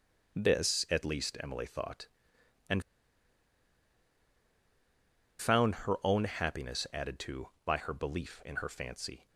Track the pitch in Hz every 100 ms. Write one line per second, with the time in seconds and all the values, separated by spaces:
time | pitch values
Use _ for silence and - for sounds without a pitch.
0 | _ _ _ 95 104 - 78 - - 82
1 | 76 76 - - 73 62 60 - - -
2 | - _ _ _ _ _ _ 98 - _
3 | _ _ _ _ _ _ _ _ _ _
4 | _ _ _ _ _ _ _ _ _ _
5 | _ _ _ - - 117 117 101 - 98
6 | 95 101 104 - 80 76 64 - - 71
7 | 69 67 - 67 - _ - 76 - 71
8 | 71 82 73 - - 82 71 - 64 60
9 | - - _